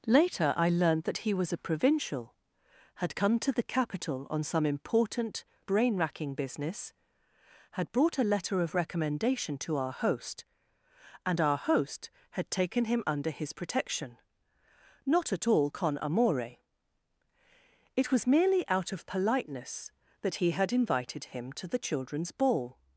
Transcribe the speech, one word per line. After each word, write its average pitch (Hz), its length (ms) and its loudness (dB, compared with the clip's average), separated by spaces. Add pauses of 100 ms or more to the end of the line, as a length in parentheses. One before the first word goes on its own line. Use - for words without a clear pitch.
Later 233 480 4
I 170 140 4
learned 170 340 4
that - 220 -4
he 208 80 2
was 180 180 0
a 180 60 -2
provincial, 160 760 0 (640)
had - 200 -4
come 214 240 4
to 277 120 0
the 240 100 0
capital 170 680 -4
on 156 120 0
some 156 220 0
important, 214 800 0 (220)
brain 214 320 2
racking 156 380 -2
business, 143 580 -6 (800)
had 185 200 -4
brought 302 260 4
a 254 60 2
letter 202 380 0
of 165 120 -2
recommendation 160 840 -2
to 160 180 -4
our 131 160 -2
host, - 540 -4 (800)
and 175 120 0
our 147 200 4
host - 520 0 (220)
had - 180 -6
taken 196 360 0
him 233 200 -2
under 147 240 -2
his 147 220 -6
protection, - 640 -6 (880)
not 320 300 2
at 175 120 -4
all 156 240 4
con 147 280 -2
amore. 147 580 0 (1400)
It - 160 0
was - 160 2
merely 359 440 4
out 190 240 0
of - 120 -12
politeness 190 840 -4 (300)
that 185 140 -2
he 175 180 2
had 185 200 0
invited 151 640 -2
him 127 180 -8
to - 120 -10
the 165 140 -4
children's 147 500 -4
ball. 160 480 -2 (200)